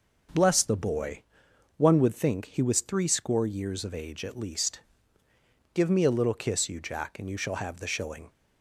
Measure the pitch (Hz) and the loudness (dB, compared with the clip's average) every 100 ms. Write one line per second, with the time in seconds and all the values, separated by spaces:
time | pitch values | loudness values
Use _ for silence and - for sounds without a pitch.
0 | _ _ _ 165 170 - - 101 101 76 | _ _ _ 4 4 4 2 0 0 -2
1 | 71 76 _ _ _ _ _ - 156 160 | -4 -8 _ _ _ _ _ 2 6 6
2 | 123 - 156 95 - - 123 117 - 196 | 4 2 -2 -2 -4 -2 0 0 0 -2
3 | 175 - - 117 110 98 98 95 98 87 | 0 -2 0 0 0 -2 -4 -4 -6 -8
4 | 80 76 92 123 104 80 - - _ _ | -10 -10 -10 -8 -8 -4 -4 -6 _ _
5 | _ _ _ _ _ _ _ - 170 185 | _ _ _ _ _ _ _ 0 2 4
6 | 156 120 120 110 - 98 - 82 82 80 | 4 4 2 0 -2 -2 -4 -6 -8 -8
7 | 78 - 95 98 - 92 92 85 - - | -8 -8 -8 -6 -4 -4 -6 -8 -6 -6
8 | 80 78 80 _ _ _ | -6 -8 -14 _ _ _